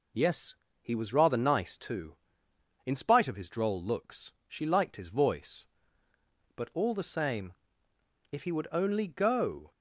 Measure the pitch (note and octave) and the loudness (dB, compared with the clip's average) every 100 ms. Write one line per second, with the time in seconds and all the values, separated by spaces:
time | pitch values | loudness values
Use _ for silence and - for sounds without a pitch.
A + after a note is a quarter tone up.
0 | _ A2 D#3+ E3 - - _ _ - A#2 | _ 0 0 0 -6 -12 _ _ -6 -4
1 | G#2+ C3 D#3+ B2 C3 C3 F2+ - - A2 | 0 4 6 6 4 2 0 -10 -6 -6
2 | D#2+ - _ _ _ _ _ _ - C3+ | -8 -16 _ _ _ _ _ _ -4 -4
3 | - A#3+ F3 G2+ F2 A2+ A2 F#2+ F#2 G#2+ | 6 6 4 -4 -8 -2 0 0 -2 -4
4 | - - - _ _ - D#3 F#3 F3+ - | -4 -14 -14 _ _ -6 0 0 0 -6
5 | F2 A2 C#3 D#2 - - - _ _ _ | -6 2 2 2 -8 -16 -16 _ _ _
6 | _ _ _ _ _ - A#2+ D#3 A3+ G3+ | _ _ _ _ _ -8 -6 -2 -2 -2
7 | F#3 E3 D3 A2+ F#2 - _ _ _ _ | -4 -2 -2 -2 -6 -14 _ _ _ _
8 | _ _ _ D3 F3 D#3+ D#3 E3 G3 G#3 | _ _ _ -8 -4 -4 -2 0 0 0
9 | G3+ - G3+ B3 C#3+ D2 D2 _ | -2 0 2 2 -2 -4 -14 _